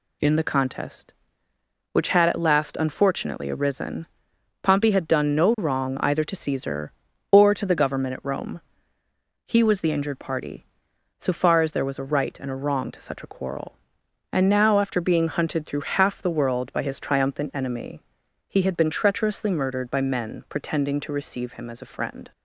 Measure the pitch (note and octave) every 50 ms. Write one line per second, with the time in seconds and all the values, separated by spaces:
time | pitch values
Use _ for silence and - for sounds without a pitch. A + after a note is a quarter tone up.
0 | _ _ _ _ - D3 D#3 D#3 D#3 - - C#3 C3+ B2+ - - - - - -
1 | - _ _ _ _ _ _ _ _ _ _ _ _ _ _ _ _ _ _ D#3+
2 | D#3+ - - F3 E3+ E3+ - - E3+ D#3+ D3 D3 D#3 - - - D#3 D#3 - -
3 | G3+ G3 - - - - - - - C#3+ C#3 C#3 C#3+ C#3+ C3+ - - - - -
4 | E3 _ _ _ _ _ _ _ _ _ _ _ - - F#3+ G3 G#3 A3 F#3+ G3
5 | E3 - E3 D3+ D3 D3 D3 D3+ E3 G3+ A#3+ A3 F#3 D3 C3 C3+ C3 C3 C3 -
6 | - C#3+ D3 D3+ D#3 - - - - C#3+ C#3 C3 - C#3+ - - D3+ D3+ _ _
7 | _ _ _ _ _ _ - G3+ G#3 G3+ G3+ - G#3+ F3+ F3 D3+ D3 C3+ C#3 C3+
8 | C3+ C3 B2+ - - C#3 C3+ C#3 - - - E3+ _ _ _ _ _ _ _ _
9 | _ _ _ _ _ _ _ _ _ - - A#3 A#3 A3 G#3 G3 - D#3+ D3+ D3
10 | C#3 D3 C#3 _ - - C3 B2+ - C#2+ - - _ _ _ _ _ _ _ _
11 | _ _ _ _ - - E3+ - - F3 E3+ E3 D#3+ D#3 - D3+ C#3 C3+ C3+ -
12 | C3+ C3+ D3 C#3+ C3 C3 - - - C#3 C3+ C3+ C#3 D3 C#3+ C3+ B2+ - - -
13 | - - - - - - - - C3+ C3 C3+ - - - _ _ _ _ _ _
14 | _ _ _ _ _ _ - F#3 F#3+ F#3+ G3+ G#3 G#3+ A3 G#3 G3+ G3+ - - F#3
15 | E3+ F#3 F3 E3 E3 D#3+ - - E3 D#3+ - E3 D#3 - - D3 - - - -
16 | F#3+ G3 - - - F3+ E3 D#3 C#3 C3 B2+ B2 B2+ B2+ _ D3+ C#3 C#3 C3+ -
17 | - - C#3+ C#3 C3+ C#3 - - D3 - - C#3+ C3 B2+ B2 A#2 - - - D#3
18 | _ _ _ _ _ _ _ _ _ _ _ G3 E3+ F#3+ F3 - D#3+ D#3 - -
19 | - G3+ G3 - A3 G#3+ G#3 - - G#3 F#3 D#3 C3+ C3+ B2+ B2+ B2+ B2 - C#3
20 | C3+ C3+ C3+ B2 A2+ G#2+ - A#2 - _ - D3 - - - D3 C#3 C#3+ C#3 D3
21 | C#3+ - C#3+ C#3+ C#3 - - B2+ B2 A#2+ - - A#2 A#2 A#2 - B2 - - -
22 | A#2+ - - - - - _ _